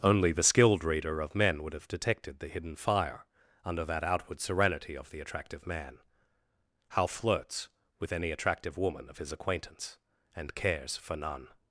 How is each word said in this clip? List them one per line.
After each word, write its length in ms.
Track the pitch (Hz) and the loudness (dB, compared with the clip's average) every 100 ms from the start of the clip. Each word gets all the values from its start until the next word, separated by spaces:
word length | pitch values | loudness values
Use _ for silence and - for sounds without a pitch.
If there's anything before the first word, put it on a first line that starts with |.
Only 280 | 101 101 87 | 6 6 4
the 120 | 80 | 4
skilled 400 | 82 - 120 95 | 6 8 8 6
reader 380 | 80 78 80 78 | 2 0 -2 -4
of 140 | 76 | -2
men 260 | 101 101 73 | 2 2 2
would 120 | 78 | -6
have 140 | 78 - | -8 -8
detected 520 | 90 - 110 - 69 | -4 -2 -2 -6 -12
the 80 | - | -8
hidden 280 | 85 80 | -8 -8
fire 500 | 76 - 101 76 - - _ _ _ | -4 2 2 0 -6 -18 _ _ _
under 220 | 90 85 | -4 -4
that 180 | 80 80 | -2 -2
outward 360 | 82 90 - 80 | 0 -2 -2 -8
serenity 580 | - 92 98 78 - 69 | -2 2 2 2 -6 -10
of 140 | 67 | -10
the 80 | 78 | -12
attractive 480 | - 78 - 78 87 | -8 -8 -8 -10 -6
man, 320 | 82 69 64 _ _ _ _ _ _ _ _ _ | -6 -8 -16 _ _ _ _ _ _ _ _ _
how 160 | - | 0
flirts 640 | 90 - 113 90 - - - _ _ _ | 0 0 0 0 0 -10 -10 _ _ _
with 120 | 101 | -4
any 200 | 85 85 | -2 -2
attractive 480 | 78 95 82 87 73 | 0 0 0 -4 0
woman 300 | 95 76 - | -2 -2 -12
of 100 | - | -10
his 120 | 73 | -8
acquaintance, 680 | 78 - 85 - - - - _ _ _ | -4 -2 -2 -4 -12 -14 -14 _ _ _
and 200 | - 76 | -10 -10
cares 420 | - 98 78 65 - | -2 0 0 -6 -10
for 180 | - | -6
none. 340 | 78 76 67 64 _ _ | -6 -4 -6 -12 _ _